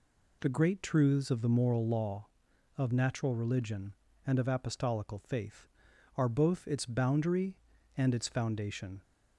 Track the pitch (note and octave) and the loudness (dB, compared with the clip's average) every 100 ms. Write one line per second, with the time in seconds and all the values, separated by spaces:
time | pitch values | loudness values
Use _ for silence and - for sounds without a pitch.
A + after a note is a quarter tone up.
0 | _ _ _ _ D3 B2+ D#3+ G3+ - D#3+ | _ _ _ _ -2 2 2 0 0 4
1 | C#3+ C#3 C3+ B2 A#2 A#2+ B2 A#2 A2+ A2+ | 6 4 0 0 2 4 4 0 0 -2
2 | G#2+ G2 G#2 _ _ _ _ - C3 B2 | -2 -6 -12 _ _ _ _ -6 -2 0
3 | C3 - C#3 A#2 A#2 B2+ A2 G#2 G2 - | 0 -2 -2 -2 0 0 -2 -6 -8 -14
4 | _ _ - C3 B2+ B2+ A#2 - B2+ A2 | _ _ 0 0 2 -2 -4 -4 -2 -2
5 | - G#2 - B2+ G2+ - - _ _ - | -4 -10 -6 -6 -6 -12 -20 _ _ -20
6 | _ - B2 A#2 D#3 F3+ - C#3+ - A#2 | _ -2 0 4 2 2 -4 -6 -4 0
7 | B2+ D3 D#3+ F3+ F#3+ F#3+ _ _ _ - | 2 2 2 0 -2 -8 _ _ _ 0
8 | C3 A#2+ - B2+ A2+ G#2+ G#2 - F#2+ G2 | 2 2 -2 -2 -2 -2 -4 -8 -10 -12
9 | _ _ _ | _ _ _